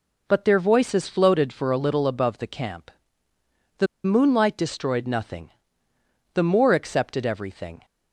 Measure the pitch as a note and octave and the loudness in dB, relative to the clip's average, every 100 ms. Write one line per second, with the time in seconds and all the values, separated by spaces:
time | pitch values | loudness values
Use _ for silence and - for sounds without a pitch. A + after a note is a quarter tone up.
0 | _ _ _ G3 - G3 F#3 A#3 B3 G3 | _ _ _ 0 4 2 4 2 2 -2
1 | - - F#3+ F3 C3+ - C3 C3 C#3+ D3 | -2 2 4 4 0 -2 -2 0 0 0
2 | C#3 B2+ B2 G#2+ A#2 - A#2 E2+ - _ | -2 0 -2 -2 -12 -8 -10 -10 -18 _
3 | _ _ _ _ _ _ _ _ G3 _ | _ _ _ _ _ _ _ _ -6 _
4 | F#3+ G#3+ C#4+ A#3+ G#3+ - E3 - C#3 B2 | 0 2 4 2 0 -2 -6 -4 -4 -2
5 | B2+ A#2+ G#2 F2 D#2 _ _ _ _ _ | -2 -4 -4 -14 -16 _ _ _ _ _
6 | _ _ _ - E3+ G3 C4 E3 - C#3+ | _ _ _ -2 2 2 4 2 0 -4
7 | B2 C3+ A#2+ G#2 G2 - E2+ E2 _ _ | -4 -4 -6 -6 -10 -10 -14 -14 _ _
8 | _ | _